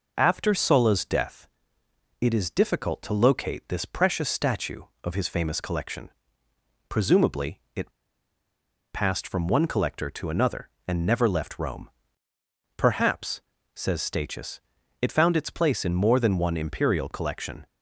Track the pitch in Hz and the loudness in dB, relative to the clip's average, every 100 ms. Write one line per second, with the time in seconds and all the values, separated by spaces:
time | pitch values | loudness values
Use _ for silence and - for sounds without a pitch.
0 | _ - 143 - 214 202 - 139 117 98 | _ 2 2 2 0 0 4 6 6 2
1 | - 71 58 - - _ _ _ _ _ | 0 -2 -2 -10 -20 _ _ _ _ _
2 | _ _ 120 110 87 - 214 - 90 - | _ _ 0 0 -2 0 0 0 -2 -4
3 | - 104 120 139 - 73 - 87 - - | -4 4 4 4 -4 -8 -6 -6 -6 0
4 | 185 - 147 - 135 110 - - - _ | 0 0 -6 -2 -2 -2 -6 -10 -14 _
5 | 87 92 90 87 80 76 - 82 - - | -4 -2 -2 -2 -2 -4 -4 -4 -4 -12
6 | 52 _ _ _ _ _ _ _ _ - | -12 _ _ _ _ _ _ _ _ -2
7 | 98 190 143 - 71 - _ - - _ | 4 6 4 0 -6 -8 _ -10 -10 _
8 | _ _ _ _ _ _ _ _ _ - | _ _ _ _ _ _ _ _ _ -2
9 | 98 92 - 95 85 120 160 113 78 - | -2 -2 -4 -4 0 2 2 0 0 -2
10 | 73 - 82 82 123 55 - _ - 87 | -8 -6 -4 0 0 -2 -14 _ -4 -2
11 | 85 113 117 87 76 - 73 57 - _ | 0 2 2 0 -4 -6 -6 -6 -14 _
12 | _ _ _ _ _ _ _ - 123 107 | _ _ _ _ _ _ _ 2 2 4
13 | 226 - - - _ _ _ - - 85 | -2 -2 -8 -12 _ _ _ -6 -2 -2
14 | - 82 73 - - - _ _ _ _ | -2 -4 -4 -8 -10 -14 _ _ _ _
15 | 127 - 170 165 - - 165 120 87 87 | 0 2 4 2 -4 0 0 0 0 2
16 | 104 127 117 92 85 85 78 - 139 85 | 4 4 2 2 0 0 -4 0 0 0
17 | 71 - 78 71 - 62 - _ | -2 -4 -6 -4 -10 -12 -16 _